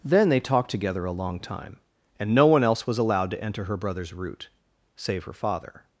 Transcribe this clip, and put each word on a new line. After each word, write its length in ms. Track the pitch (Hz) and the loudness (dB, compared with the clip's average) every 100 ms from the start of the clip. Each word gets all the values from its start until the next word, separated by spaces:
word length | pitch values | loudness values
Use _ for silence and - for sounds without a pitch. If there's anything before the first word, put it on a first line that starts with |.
Then 260 | 139 185 208 | 4 4 6
they 100 | 131 | 2
talked 320 | - 131 123 | 2 0 0
together 340 | 101 95 90 | -4 -2 -2
a 60 | 90 | -4
long 280 | 90 92 90 | -4 -4 -6
time 400 | - 104 - - _ _ _ _ | -8 -12 -12 -18 _ _ _ _
and 140 | 104 | 2
no 100 | 120 | 6
one 180 | 151 151 | 8 6
else 220 | 120 113 | 4 2
was 140 | - 117 | -2 -2
allowed 320 | 113 98 92 | 0 0 -2
to 120 | 90 | -4
enter 200 | 110 104 | -6 -6
her 120 | 95 | -6
brother's 380 | 101 101 92 85 | -4 -4 -6 -8
root, 360 | 90 92 - - _ _ _ _ | -8 -10 -10 -18 _ _ _ _
save 280 | - - 95 | -10 -6 -6
her 100 | - | -6
father. 520 | - 107 87 - - _ _ | -6 -4 -4 -8 -20 _ _